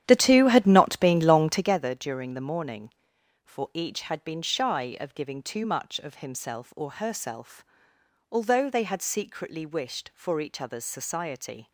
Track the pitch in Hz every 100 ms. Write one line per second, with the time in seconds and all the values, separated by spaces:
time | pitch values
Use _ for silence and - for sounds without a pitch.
0 | - 254 - 262 262 240 196 190 - -
1 | 180 175 160 160 156 - 190 185 127 127
2 | 147 131 127 127 135 170 160 107 110 _
3 | _ _ _ _ _ - - 165 165 -
4 | - 156 - 160 165 - 262 156 123 -
5 | 143 - 139 139 - 214 226 165 - -
6 | 156 - 139 123 139 117 123 - 147 -
7 | 220 220 127 113 - - _ _ _ _
8 | _ _ _ 226 214 247 277 240 196 190
9 | - 214 196 - - 160 156 160 127 -
10 | - _ - 156 151 - 127 120 - -
11 | - 170 170 127 - 113 110